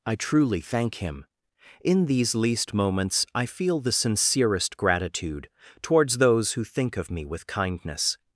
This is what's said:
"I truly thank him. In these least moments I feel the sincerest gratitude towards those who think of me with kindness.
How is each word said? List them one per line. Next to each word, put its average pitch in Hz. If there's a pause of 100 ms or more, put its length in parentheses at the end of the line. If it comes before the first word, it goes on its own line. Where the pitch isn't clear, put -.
"I 113
truly 127
thank 117
him. 71 (580)
In 180
these 127
least 117
moments 95
I 123
feel 175
the 123
sincerest 110
gratitude 87 (320)
towards 151
those 117
who 117
think 123
of 90
me 82
with 78
kindness. 90 (180)